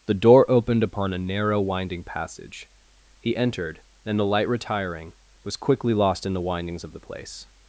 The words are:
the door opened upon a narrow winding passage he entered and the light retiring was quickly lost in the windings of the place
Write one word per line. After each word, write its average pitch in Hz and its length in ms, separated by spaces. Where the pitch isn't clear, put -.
the 107 60
door 117 360
opened 117 340
upon 98 300
a 90 60
narrow 104 420
winding 92 420
passage - 680
he - 160
entered 95 460
and 107 140
the 104 60
light 101 220
retiring 95 680
was 101 120
quickly 123 380
lost 101 320
in 98 80
the 92 80
windings 87 420
of 80 100
the - 60
place - 500